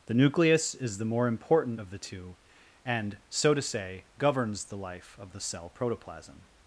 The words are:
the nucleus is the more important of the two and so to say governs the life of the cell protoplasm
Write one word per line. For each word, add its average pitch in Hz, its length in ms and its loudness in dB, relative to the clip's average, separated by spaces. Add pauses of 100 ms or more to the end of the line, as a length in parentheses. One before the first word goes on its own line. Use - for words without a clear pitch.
the 113 60 -2
nucleus 156 600 4
is 113 220 -6
the 110 80 -4
more 117 220 2
important 120 540 2
of 101 120 -12
the 95 80 -10
two 90 380 -14 (480)
and 110 340 -2 (100)
so - 240 4
to 143 80 2
say 95 440 -8 (140)
governs 127 460 0
the - 120 -12
life 90 440 -12
of 98 120 -16
the 98 80 -14
cell 87 340 -10
protoplasm 82 680 -8 (240)